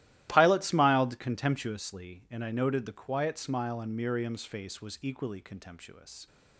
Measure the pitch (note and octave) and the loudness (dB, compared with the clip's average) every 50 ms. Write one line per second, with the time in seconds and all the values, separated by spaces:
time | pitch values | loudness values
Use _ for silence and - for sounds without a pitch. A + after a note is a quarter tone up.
0 | _ _ _ _ _ - - D#3 D#3+ F3 G3 F3+ - - - D#3+ C#3+ C#3 C3+ C3 | _ _ _ _ _ 4 8 8 8 10 8 4 2 0 4 6 6 8 8 6
1 | C3 B2 A#2+ - - B2+ A#2+ - - C#3 C#3 - - A#2 G#2+ G2+ - - - F#2 | 4 2 -2 -6 -4 -4 -4 0 0 0 0 0 -2 -6 -6 -6 -8 -10 -10 -12
2 | F2+ F2+ F2+ F2+ - _ A#2 A2+ A#2 A2+ A2+ B2 B2+ C3+ C3+ C3+ A2+ G#2+ G2+ - | -12 -14 -16 -18 -16 _ -10 -8 -6 -4 0 0 0 2 0 -2 -4 -6 -12 -12
3 | - - C3 C#3 D3 D#3+ D#3 - - - C3 B2 B2 A#2+ A#2 A#2 A2+ A2 A2 A2+ | -8 -4 -2 -2 -2 -2 -4 -6 -6 -4 -4 -2 -2 -2 -4 -6 -6 -6 -4 -4
4 | A#2 B2 B2 A#2+ A#2+ A#2 A#2 A2 - - - G#2 G2 F#2+ - - G#2+ G#2 - - | -2 -2 -2 -2 -2 -4 -6 -8 -8 -10 -10 -10 -10 -10 -12 -12 -12 -14 -12 -8
5 | - C3+ C3 - C#3 A#2 G2+ F#2 - - G2+ F#2 - F2+ F2 E2+ - - - - | -8 -8 -6 -6 -8 -8 -8 -10 -12 -14 -16 -14 -14 -16 -18 -18 -18 -20 -20 -20
6 | - - - - - _ _ _ _ _ _ | -20 -20 -18 -20 -20 _ _ _ _ _ _